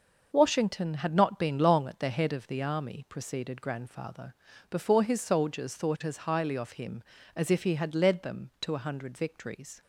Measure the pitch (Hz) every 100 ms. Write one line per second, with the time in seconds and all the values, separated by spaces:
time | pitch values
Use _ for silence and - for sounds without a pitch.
0 | _ _ _ 285 294 - 214 - 170 151
1 | 170 165 202 202 160 139 165 160 131 -
2 | 135 120 156 143 - 131 143 151 139 -
3 | - - - 135 127 127 139 117 123 -
4 | 123 120 127 - _ - _ 175 - 214
5 | 214 240 - 170 151 147 131 - 160 151
6 | 156 143 - 160 156 135 120 - 117 117
7 | - - - - 160 180 190 156 160 160
8 | 185 185 131 123 127 _ - 151 139 139
9 | 131 123 160 - 117 - 143 -